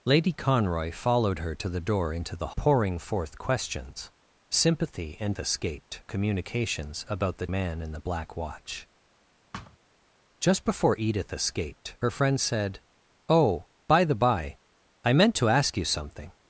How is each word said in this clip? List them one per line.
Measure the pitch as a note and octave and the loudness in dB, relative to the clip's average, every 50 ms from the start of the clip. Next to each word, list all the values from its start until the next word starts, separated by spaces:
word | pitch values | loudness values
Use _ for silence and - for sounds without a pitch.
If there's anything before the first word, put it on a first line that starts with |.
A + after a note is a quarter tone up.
| _ | _
Lady | C3+ C3+ D#3+ D#3+ F#3+ D3+ | 4 4 4 4 2 -2
Conroy | - - C3+ C3+ B2 G#2+ F#2 E2+ E2 D#2+ E2 | 0 2 2 4 4 4 2 2 0 0 -2
followed | E2+ - - A#2+ B2 B2 A2+ G2+ F#2 D#2+ | -6 -2 0 2 4 4 4 2 0 0
her | D#2+ E2 D#2 | -4 -6 -6
to | - - F#2+ | -4 -4 -4
the | E2+ F2+ | -4 -2
door | E2+ - G#2+ G2 F2 D#2 | 0 0 0 0 0 0
into | D#2+ E2+ E2+ - - | -2 -4 -4 -6 -6
the | - D#2+ - - | -6 -6 -4 -4
pouring | - - D3+ C#3+ B2+ G#2+ F#2+ F2+ | 0 2 4 4 4 2 0 -2
forth | E2 - - A2 G2 G2 - - | -4 -4 -4 -2 -2 -2 -4 -10
questions, | - - - C3 A#2+ - - - C2+ C2 C#2 - - - - _ _ _ _ _ _ _ _ | -10 -4 -4 -2 -2 -4 -6 -8 -8 -8 -10 -14 -14 -16 -16 _ _ _ _ _ _ _ _
sympathy | - - - E3 E3 - E3 - - - E2+ D#2 D2 - | -2 2 2 2 2 2 -4 -6 -6 -10 -8 -8 -8 -4
and | G#2+ G#2 G2 | -4 -2 -2
escaped | - D#2 - - - - F2 D2+ D2+ _ _ - - _ | -2 -4 -6 -4 -4 -4 -6 -6 -6 _ _ -18 -18 _
communications | - - G2 G2+ G#2+ G2+ F#2+ - - - A#2+ A#2 - - - D#2 D2 D2 - - - | -8 -4 -2 -2 0 -2 -2 -4 -4 -4 -4 -4 -4 -4 -6 -8 -8 -10 -12 -8 -8
about | G#2+ F2+ G2+ F#2 F2 - | -4 -2 -2 -2 -2 -4
the | F2+ F2 | -6 -4
man | F#2 F#2+ F#2+ F2 D#2+ E2 | -2 -2 -2 -4 -4 -6
in | D#2+ D#2+ | -8 -8
the | D#2 D#2 | -10 -8
Black | - F2+ F2 E2 D2+ - - | -6 -4 -4 -4 -6 -8 -8
Watch. | E2+ E2 D#2 - - _ - - - - _ _ _ _ _ _ _ _ _ _ _ _ _ - - - - _ _ _ _ _ _ _ _ _ _ _ _ _ _ | -8 -8 -8 -10 -12 _ -14 -14 -14 -14 _ _ _ _ _ _ _ _ _ _ _ _ _ -16 -16 -16 -18 _ _ _ _ _ _ _ _ _ _ _ _ _ _
Just | - F3 F#3+ - - | 2 2 2 2 0
before | - G3+ - - C#3 G#2 | -4 -2 2 2 2 2
Edith | - A2 A2 G#2 G2+ E2 - | 2 0 0 0 0 -4 -4
escaped | D#2 D2 - - - - E2+ D2 - _ _ - - _ | -6 -6 -6 -4 -4 -4 -6 -6 -8 _ _ -16 -8 _
her | - A#2+ | -2 -2
friend | - - C#3 C3+ C3+ B2+ | 0 2 2 2 2 0
said: | - - A#2+ A2 G#2 G2 G2 - _ _ _ _ _ _ _ _ _ | -2 -2 -2 -2 -2 -4 -6 -10 _ _ _ _ _ _ _ _ _
'Oh, | - D#3+ E3 D3+ A2 F2 D2+ - _ _ _ _ | 2 4 4 4 4 2 -2 -6 _ _ _ _
by | - D3+ E3+ F#3 | 4 4 4 6
the | D3+ C#3 | 2 2
by, | G2+ A#2+ B2 A2+ F2 D#2 C#2+ - _ _ _ _ _ _ _ _ _ - | 2 4 2 2 2 -2 -6 -10 _ _ _ _ _ _ _ _ _ 2
I | A#2 | 4
meant | B2+ D3+ G3 A#3 G#3+ | 6 6 6 6 4
to | - B2+ G#2+ | 4 4 4
ask | A2+ C#3+ C#3+ - - | 4 4 2 2 -2
you | G2+ E2+ | -2 -2
something. | - - - D2 C#2+ - - D2+ E2 - _ _ | -2 -4 -4 -6 -8 -12 -14 -16 -16 -18 _ _